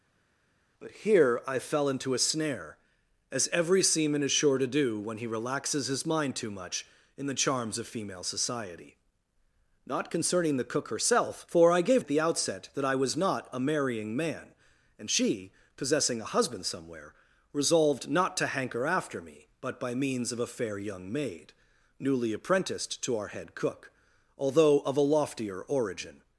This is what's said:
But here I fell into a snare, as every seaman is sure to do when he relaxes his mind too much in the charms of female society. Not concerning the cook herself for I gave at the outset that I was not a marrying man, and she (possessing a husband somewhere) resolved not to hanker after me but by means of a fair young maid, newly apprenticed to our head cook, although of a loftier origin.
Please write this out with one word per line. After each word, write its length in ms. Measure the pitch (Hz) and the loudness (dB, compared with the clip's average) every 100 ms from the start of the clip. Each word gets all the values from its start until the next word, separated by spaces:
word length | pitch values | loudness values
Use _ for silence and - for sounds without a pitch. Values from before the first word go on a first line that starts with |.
| _ _ _ _ _ _ _ _ | _ _ _ _ _ _ _ _
But 140 | 123 | -18
here 500 | - 196 202 135 117 - | -8 4 6 6 4 -2
I 100 | 131 | -4
fell 300 | - 151 143 | -2 0 0
into 240 | 127 131 | 0 -2
a 60 | 123 | 0
snare, 580 | - 156 156 113 78 - _ _ _ _ _ | 0 0 -2 -4 -10 -18 _ _ _ _ _
as 160 | 131 - | -4 0
every 340 | 175 165 190 | 0 2 2
seaman 400 | - 160 151 147 | 4 2 0 0
is 100 | 139 | 0
sure 260 | - 147 135 | 2 2 2
to 80 | 131 | 0
do 340 | 135 135 107 | 2 0 -2
when 180 | 104 107 | -6 -6
he 80 | 117 | -6
relaxes 600 | 110 120 139 - 147 127 | -4 -4 -4 -2 -4 -2
his 180 | 135 | -4
mind 320 | 160 160 143 120 | -2 -2 -2 -4
too 140 | 113 | -8
much 360 | 101 87 - - _ _ - | -8 -8 -10 -10 _ _ -10
in 100 | 139 | -6
the 80 | |
charms 440 | 127 156 131 113 101 | -2 0 0 -4 -6
of 100 | 110 | -8
female 360 | 117 101 90 | -8 -10 -8
society. 760 | 87 123 - 120 101 82 71 _ _ _ _ _ _ _ _ _ - | -8 -4 -4 -4 -8 -12 -18 _ _ _ _ _ _ _ _ _ -6
Not 240 | 147 - | -6 -2
concerning 480 | 170 160 180 165 135 | -2 2 2 2 0
the 60 | |
cook 240 | 120 151 - | 0 -4 -2
herself 580 | 107 - 233 131 - - | -2 2 2 2 -6 0
for 240 | 175 170 | 8 8
I 80 | 175 | 8
gave 240 | 175 254 | 6 4
at 80 | 160 | 4
the 140 | 147 | 2
outset 500 | 160 160 - 95 - | 2 0 -2 -6 -8
that 120 | - 135 | -4 0
I 80 | |
was 220 | 135 131 139 | 2 0 2
not 320 | 190 123 - | 0 0 -4
a 80 | 127 | -4
marrying 560 | 135 151 135 113 107 120 | 0 0 0 -2 -4 -2
man, 380 | 165 98 78 _ _ _ _ _ | -4 -6 -12 _ _ _ _ _
and 100 | 107 | -2
she 440 | - 240 110 92 _ _ - | 0 2 0 -6 _ _ -8
(possessing 440 | 135 147 - 117 | 0 2 2 -2
a 120 | 104 | -2
husband 340 | 208 196 107 85 | 0 0 -2 -8
somewhere) 480 | 92 82 80 76 _ _ _ _ | -8 -12 -16 -18 _ _ _ _
resolved 560 | 139 135 165 151 131 - | 0 4 6 4 2 0
not 280 | 156 185 - | 0 0 -2
to 100 | 139 | -2
hanker 360 | 135 127 120 139 | -2 -4 -4 0
after 340 | 180 - 101 | -2 -2 -12
me 260 | 82 73 _ _ | -12 -20 _ _
but 180 | 131 - | -10 -6
by 160 | 127 | -6
means 380 | 123 139 127 117 | -2 -2 -2 -4
of 80 | 117 | -4
a 60 | 117 | -6
fair 300 | - 113 101 | -4 -4 -4
young 360 | 101 92 92 | -8 -8 -8
maid, 400 | 135 135 82 - _ _ _ _ _ | -6 -6 -8 -18 _ _ _ _ _
newly 320 | 135 135 117 | -2 0 0
apprenticed 680 | 104 - 190 175 98 - - | -4 0 0 0 -6 -8 -6
to 120 | - 113 | -4 -4
our 120 | 98 | -4
head 260 | 104 82 | -10 -12
cook, 380 | - 147 - - _ _ _ _ - | -4 -4 -4 -20 _ _ _ _ -4
although 440 | 135 135 156 143 | 2 6 6 6
of 160 | 139 139 | 4 2
a 100 | 143 | 4
loftier 560 | 151 139 - 104 92 | 4 2 -2 -6 -6
origin. 640 | - 139 107 87 85 71 _ | -2 -2 -2 -4 -12 -16 _